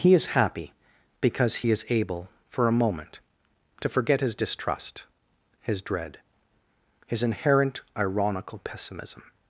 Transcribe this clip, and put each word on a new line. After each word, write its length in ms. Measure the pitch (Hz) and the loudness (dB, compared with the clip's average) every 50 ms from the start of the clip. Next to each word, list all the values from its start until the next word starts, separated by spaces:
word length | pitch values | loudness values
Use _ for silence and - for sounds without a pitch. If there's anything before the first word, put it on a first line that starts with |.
He 140 | - 180 185 | 8 8 6
is 220 | 165 - - - | 6 4 2 2
happy 360 | 135 110 92 - 90 80 - _ _ _ _ _ _ _ _ _ _ | 2 2 2 0 -8 -12 -12 _ _ _ _ _ _ _ _ _ _
because 480 | - 123 - - 127 117 - - - | 0 0 2 2 2 2 2 0 2
he 60 | 117 | 2
is 120 | 110 104 - - | 2 2 0 0
able, 400 | 123 113 107 95 90 87 90 95 _ _ _ _ | 0 0 0 -2 -6 -8 -8 -14 _ _ _ _
for 160 | - - 120 | -2 0 2
a 120 | 117 117 120 | 2 4 2
moment, 400 | 120 110 90 78 78 - - - _ _ _ _ _ _ _ _ _ _ _ - | 2 0 0 -4 -10 -14 -20 -20 _ _ _ _ _ _ _ _ _ _ _ -8
to 80 | - - | -8 -2
forget 320 | - 127 117 151 143 131 | -2 0 2 2 0 0
his 140 | 139 120 107 | 0 -4 -2
distrust, 720 | - 110 - - - - - 76 - - - - - - _ _ _ _ _ _ _ _ _ _ _ _ | -2 -4 -4 -4 -6 -4 -6 -6 -6 -8 -12 -12 -16 -20 _ _ _ _ _ _ _ _ _ _ _ _
his 180 | - 107 95 | -4 -4 -4
dread, 380 | - - 101 87 82 78 73 - _ _ _ _ _ _ _ _ _ _ _ _ _ _ _ _ _ | -4 -6 -6 -6 -6 -10 -14 -18 _ _ _ _ _ _ _ _ _ _ _ _ _ _ _ _ _
his 160 | _ 120 107 120 | _ -2 0 0
inherent 560 | 117 107 - - 147 139 135 139 135 131 - - _ _ | -2 -2 0 2 2 4 4 2 0 -4 -8 -16 _ _
ironical 600 | 110 104 95 95 104 101 104 98 95 95 - - | -2 -2 0 0 0 0 0 -2 -4 -8 -10 -14
pessimism. 640 | 98 _ - - - - - 98 87 - - - - - - _ _ _ | -12 _ -12 -10 -10 -10 -10 -10 -12 -12 -14 -16 -18 -20 -20 _ _ _